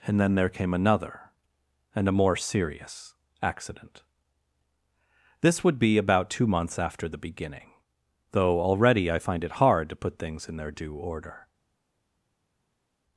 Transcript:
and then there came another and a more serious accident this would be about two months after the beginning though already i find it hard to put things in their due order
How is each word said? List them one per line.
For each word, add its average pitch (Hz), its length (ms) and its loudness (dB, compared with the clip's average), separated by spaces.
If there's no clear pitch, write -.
and 104 140 0
then 98 160 2
there 92 140 2
came 90 240 -4
another 95 580 0
and 101 120 0
a 95 100 2
more 95 180 4
serious - 800 -6
accident - 600 -8
this 170 220 2
would 151 160 2
be 110 180 4
about 98 320 2
two - 180 0
months 85 320 0
after 85 300 -6
the 80 80 -10
beginning 78 540 -12
though 90 280 2
already 98 520 4
i 82 80 0
find 90 240 -2
it 85 100 -8
hard 92 360 2
to 92 60 -12
put - 240 -6
things 78 300 -10
in 82 80 -10
their 76 140 -8
due 76 220 -10
order 80 540 -10